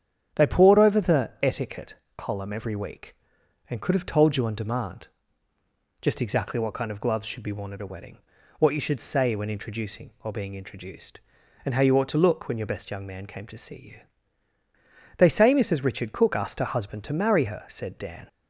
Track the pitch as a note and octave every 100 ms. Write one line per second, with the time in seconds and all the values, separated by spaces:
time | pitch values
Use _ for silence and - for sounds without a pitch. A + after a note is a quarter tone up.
0 | _ _ _ - D3+ - F#3+ G#3 G#3+ G#3
1 | F#3 D3+ A#2 _ - - C3 - - -
2 | _ - - G2+ G2 G#2+ A#2 G2+ G2 -
3 | - _ _ _ _ _ _ B2 - F3+
4 | - D#3 D#3 C#3 A2+ G#2+ G#2+ B2 G2+ F#2
5 | - _ _ _ _ _ _ _ _ _
6 | - - A2+ A#2+ G2+ A#2+ A2+ - A2 G#2
7 | A#2+ A2 G#2 - G#2+ G#2 G2+ G2 G2 F2+
8 | F2+ E2+ _ _ _ _ D3+ D3 - C#3
9 | - C#3 B2+ G#2 G#2+ G#2 - A2 G#2+ -
10 | - _ A2+ G#2 G2 G2 F#2 F#2+ F#2 F2
11 | - - _ _ _ _ - B2+ C3+ C3
12 | C3+ D3+ F3 D#3+ - A#2 G#2+ G2+ - G2
13 | G2 F#2 G2 - G#2 A2 - - G#2 -
14 | _ _ _ _ _ _ _ _ _ _
15 | - - F3 - A3+ C#4+ A3+ D3+ C3 -
16 | A2+ - A3+ A2+ G2 - B2+ B2 G2+ G#2+
17 | - D3+ G#3+ G3 G#2+ - - - G2+ -
18 | F#2 E2+ - _